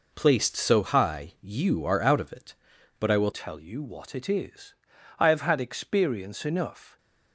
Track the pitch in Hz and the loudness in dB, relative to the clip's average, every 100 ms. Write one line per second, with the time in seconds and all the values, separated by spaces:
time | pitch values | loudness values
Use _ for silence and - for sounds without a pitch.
0 | _ - 151 120 - - - 113 95 139 | _ 2 4 4 0 -4 2 4 4 2
1 | 92 76 76 _ 95 104 185 95 76 95 | 2 -2 -12 _ -10 -2 0 0 0 2
2 | 113 143 80 - - - _ _ _ _ | 2 2 -2 -12 -18 -20 _ _ _ _
3 | 104 104 104 - - 78 80 120 135 78 | 0 2 2 -2 -10 -10 -10 -10 -10 -12
4 | - 135 131 202 - - - _ _ _ | -10 -8 -2 -2 -4 -14 -20 _ _ _
5 | - - 160 156 147 151 123 - - 202 | -20 2 4 4 0 -2 -2 -8 -2 0
6 | 170 110 95 101 151 175 156 - - _ | 2 -2 -8 -8 -4 -2 -4 -8 -20 _
7 | _ _ _ | _ _ _